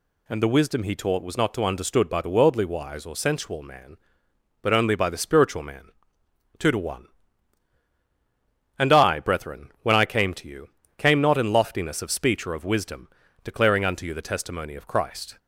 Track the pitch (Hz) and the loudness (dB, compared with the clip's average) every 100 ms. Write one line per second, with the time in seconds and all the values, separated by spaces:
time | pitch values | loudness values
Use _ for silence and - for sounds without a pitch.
0 | _ _ _ 110 113 131 147 135 98 98 | _ _ _ -2 2 2 2 -2 -4 -4
1 | 101 92 90 92 110 - 101 92 90 127 | -2 -2 -4 -2 -2 0 -2 -2 0 0
2 | 92 85 85 98 151 120 92 85 71 73 | 0 -2 0 4 4 4 -4 -6 -8 -12
3 | 85 76 143 151 - 82 69 65 65 - | -12 -6 -4 -4 -6 -10 -12 -18 -20 -20
4 | _ _ _ _ _ _ 104 110 117 98 | _ _ _ _ _ _ 0 2 2 2
5 | 90 85 - 160 135 - 73 69 - _ | 0 -2 2 4 4 0 -12 -16 -20 _
6 | _ _ _ _ _ _ 160 117 82 62 | _ _ _ _ _ _ 0 0 -4 -10
7 | - _ _ _ _ _ _ _ _ _ | -16 _ _ _ _ _ _ _ _ _
8 | _ _ _ _ _ _ _ - 135 151 | _ _ _ _ _ _ _ -2 6 6
9 | 104 76 87 90 - 67 69 _ 113 110 | 6 2 0 -2 -4 -16 -18 _ 2 4
10 | 107 113 98 90 73 69 69 _ _ - | 4 0 -2 -4 -14 -18 -18 _ _ -2
11 | 147 147 147 139 110 113 110 107 82 - | 2 4 4 2 4 2 2 -4 -6 -8
12 | 87 - 127 104 90 80 87 110 92 69 | -6 -2 0 0 -4 -8 -2 -2 -4 -14
13 | - _ _ _ - - 113 101 98 90 | -16 _ _ _ -14 2 2 4 0 -2
14 | 87 78 - 82 - 85 76 71 - 110 | -8 -10 -6 -6 -6 -10 -10 -12 -4 -4
15 | 76 - - - | -4 -10 -16 -18